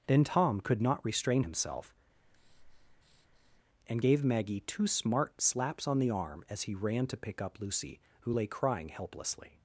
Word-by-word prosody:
Then 140 +2 +7
Tom 155 - +3
could 115 +2 +1
not 130 +3 +1
restrain 125 +4 +2
himself, 80 -11 -3 1.9
and 115 +1 -3
gave 140 +3 +5
Maggie 110 -6 0
two 210 - -1
smart 145 - +1
slaps 130 +5 +2
on 140 -1 +2
the 125 -2 +3
arm 90 -8 -5
as 105 0 -4
he 105 - -5
ran 110 +6 -1
to 135 0 -7
pick 105 -4 -9
up 100 +2 -7
Lucy, 100 -2 -3 0.2
who 120 - -2
lay 115 -3 0
crying 100 - -2
helplessly. - - -7
120 Hz, 160 wpm, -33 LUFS, 105-135 Hz, 1.9 s, Then